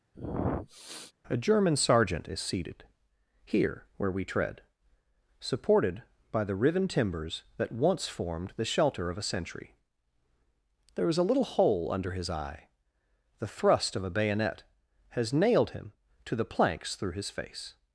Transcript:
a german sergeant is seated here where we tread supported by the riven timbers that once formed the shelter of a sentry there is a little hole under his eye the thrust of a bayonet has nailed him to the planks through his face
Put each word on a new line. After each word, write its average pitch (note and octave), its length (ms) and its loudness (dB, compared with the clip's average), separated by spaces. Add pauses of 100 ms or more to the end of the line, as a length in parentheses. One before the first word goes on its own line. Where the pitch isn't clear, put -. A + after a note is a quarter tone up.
(1300)
a B2+ 100 0
german F#3+ 380 4
sergeant A2 520 4
is E2 120 -6
seated - 440 -6 (600)
here - 440 0 (100)
where G2 140 0
we F#2 120 -2
tread - 380 -2 (800)
supported C3 640 0 (260)
by G#2+ 140 0
the G2 100 -2
riven D#3+ 320 2
timbers E2+ 560 -2 (160)
that - 140 -2
once D#3 340 0
formed F2 500 -6
the A2+ 80 -2
shelter A#2 460 0
of F2 80 -6
a G#2 60 -8
sentry - 500 -8 (1200)
there F3+ 140 0
is D#3+ 100 2
a F3+ 60 4
little B3 200 4
hole A2 480 2
under F#2 200 -2
his F2+ 180 -6
eye D2 380 -6 (720)
the A2 100 -6
thrust - 460 2
of F#2+ 80 -2
a F#2+ 60 -4
bayonet G#2 560 0 (520)
has A#2 160 0
nailed E3+ 380 4
him G2 220 -14 (320)
to C3 100 -4
the A2 100 0
planks - 480 0
through F#2 240 -6
his - 140 -8
face - 420 -12 (200)